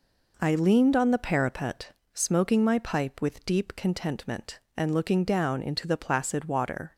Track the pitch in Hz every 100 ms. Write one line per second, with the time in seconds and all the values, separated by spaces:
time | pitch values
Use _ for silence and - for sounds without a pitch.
0 | _ _ _ _ 160 156 170 226 262 269
1 | 247 240 - 151 131 - 131 - - _
2 | _ - - 170 190 220 220 233 226 156
3 | 139 - 147 - - 185 196 - 185 180
4 | 165 135 - 120 - - _ - 156 156
5 | 160 185 180 196 151 131 135 151 165 160
6 | - 135 - 147 156 135 127 - 160